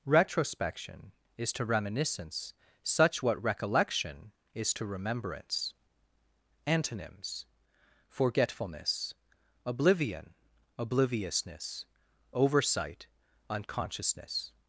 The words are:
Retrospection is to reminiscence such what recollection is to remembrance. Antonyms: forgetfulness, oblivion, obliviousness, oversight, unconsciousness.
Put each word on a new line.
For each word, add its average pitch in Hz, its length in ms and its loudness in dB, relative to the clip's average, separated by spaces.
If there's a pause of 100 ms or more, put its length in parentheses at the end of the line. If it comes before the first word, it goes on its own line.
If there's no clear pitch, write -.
Retrospection 135 1040 2 (260)
is 117 160 -2
to - 100 -2
reminiscence 107 920 -2 (260)
such - 420 4
what 117 220 2
recollection 104 880 0 (220)
is 110 220 -2
to 113 100 -4
remembrance. 101 880 -4 (920)
Antonyms: 107 800 -4 (640)
forgetfulness, - 1040 0 (520)
oblivion, 123 680 2 (440)
obliviousness, 113 1080 0 (480)
oversight, 131 760 2 (420)
unconsciousness. - 1000 -4 (180)